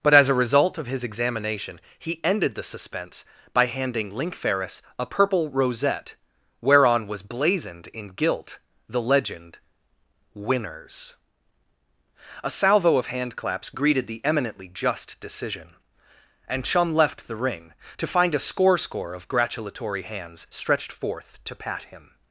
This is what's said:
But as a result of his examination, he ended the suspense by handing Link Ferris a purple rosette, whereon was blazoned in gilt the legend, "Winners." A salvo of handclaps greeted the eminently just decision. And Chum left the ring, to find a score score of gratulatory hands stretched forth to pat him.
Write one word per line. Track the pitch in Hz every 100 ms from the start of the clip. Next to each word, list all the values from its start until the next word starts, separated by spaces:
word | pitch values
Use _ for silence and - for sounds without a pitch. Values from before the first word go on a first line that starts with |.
But | 151
as | 147 135
a |
result | 127 123 143 175 -
of | 120
his | 131
examination, | 120 104 120 117 107 107 - 87 _ _
he | 160 170
ended | 160 208 156
the | 104
suspense | - 113 - 95 90 - - - -
by | 123 123
handing | 131 131 117 104
Link | 104 170
Ferris | - 120 98 92 - - -
a |
purple | 123 - 196 185 156
rosette, | 131 127 117 135 87 - - _ _ _ _
whereon | 123 143 131 120 104
was | 101
blazoned | 101 120 156 196 104 85 82
in | 113 104
gilt | 95 160 98 - - _ _ -
the | 120
legend, | 117 143 - 85 85 - _ _ _ _ _ _ _
"Winners." | 104 104 127 98 80 78 - - - _ _ _ _ _ _ _ _ _ _ - -
A | 139
salvo | - 196 208 170 139
of | -
handclaps | 123 123 - 107 92 -
greeted | - 147 135 110
the | 113
eminently | 143 160 120 101 92
just | 92 127 - - -
decision. | 98 - 117 92 82 _ _ _ _ _ _ _ -
And | 131
Chum | - 175 175
left | 160 151 - -
the |
ring, | 110 127 87 82 _ - -
to | 165
find | 180 180
a | 151
score | - - 190 180
score | - 107 87
of | 90 -
gratulatory | 123 120 - 104 - 110 98
hands | 90 104 85 85 -
stretched | - - 143 -
forth | - 117 85 - -
to | -
pat | - 113 92
him. | - 87 73 _ _